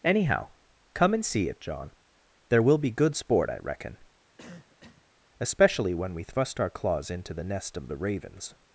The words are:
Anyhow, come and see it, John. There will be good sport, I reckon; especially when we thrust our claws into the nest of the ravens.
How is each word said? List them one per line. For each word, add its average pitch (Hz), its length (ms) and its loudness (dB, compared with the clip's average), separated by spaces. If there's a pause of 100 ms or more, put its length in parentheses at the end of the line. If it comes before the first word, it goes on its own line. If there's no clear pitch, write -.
Anyhow, 170 460 2 (440)
come 185 200 4
and 220 100 -2
see 98 240 0
it, - 140 -6
John. 71 300 -8 (580)
There 117 120 6
will 143 180 6
be 143 120 0
good 147 240 2
sport, 90 360 2
I 57 80 -6
reckon; - 400 -10 (1400)
especially 113 560 2
when 92 180 -4
we 82 100 -8
thrust - 360 -4
our 98 100 0
claws 82 400 -4
into 87 240 -8
the 80 120 -6
nest 95 320 -6
of 69 100 -8
the 73 100 -8
ravens. 92 580 -8 (200)